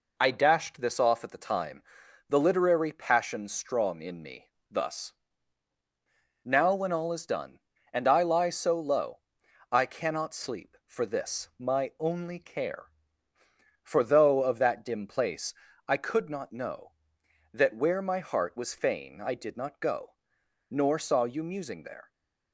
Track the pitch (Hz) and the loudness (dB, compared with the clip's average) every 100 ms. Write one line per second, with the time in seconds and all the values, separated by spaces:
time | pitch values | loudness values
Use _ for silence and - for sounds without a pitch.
0 | _ _ 135 127 143 165 - - 120 - | _ _ 0 4 4 4 0 -6 -4 2
1 | 117 117 110 - - 98 78 69 _ - | 2 2 -4 -14 -4 -2 -2 -10 _ -20
2 | - - _ 143 156 180 180 165 156 - | -20 -20 _ 4 4 4 4 4 2 -6
3 | - 120 - 113 104 - - 123 101 82 | 2 2 2 -8 -8 -10 -4 0 0 -2
4 | 85 87 73 64 _ _ _ 101 - - | -10 -10 -14 -16 _ _ _ -4 -4 -8
5 | - _ _ _ _ _ _ _ _ _ | -14 _ _ _ _ _ _ _ _ _
6 | _ _ _ _ 120 135 170 196 190 165 | _ _ _ _ 2 4 4 2 0 -2
7 | 165 170 - 92 67 - _ _ _ 123 | -2 -6 -4 -6 -6 -18 _ _ _ 0
8 | 127 151 175 165 175 - 180 170 147 139 | 4 4 4 2 0 -2 -2 -2 0 -2
9 | 65 - _ _ _ _ _ 123 127 - | -2 -10 _ _ _ _ _ 0 0 -2
10 | 165 156 156 - - 104 - _ _ - | -4 -2 -6 -8 -8 -8 -10 _ _ -6
11 | 110 104 - - - _ 127 135 135 _ | -2 -2 -4 -8 -10 _ -2 -2 -2 _
12 | 160 175 175 175 - - 117 - - _ | -4 -2 -6 -10 -10 -6 -6 -8 -16 _
13 | _ _ _ _ _ _ _ _ - 151 | _ _ _ _ _ _ _ _ -2 0
14 | 113 147 147 135 131 117 123 113 - 110 | 6 8 8 6 2 2 2 2 -6 -6
15 | 101 - 110 76 - - - _ - 143 | -4 -2 -2 -2 -10 -12 -20 _ -2 -2
16 | - 226 170 147 135 117 117 71 - _ | 0 -2 -2 -10 -10 -8 -8 -8 -14 _
17 | _ _ _ _ _ 113 139 110 151 185 | _ _ _ _ _ 2 2 4 0 0
18 | 196 185 160 110 87 - 120 - 143 87 | -2 -4 -2 -2 -2 -4 -8 -2 -2 -2
19 | 67 76 104 127 110 113 143 _ 156 107 | -8 -8 -6 -6 -8 -8 -10 _ -4 -4
20 | - _ _ _ _ _ _ 139 143 156 | -8 _ _ _ _ _ _ 0 0 0
21 | - 139 120 135 165 196 139 87 73 - | 2 2 2 -4 -6 -8 -8 -12 -12 -18
22 | - _ _ _ _ | -20 _ _ _ _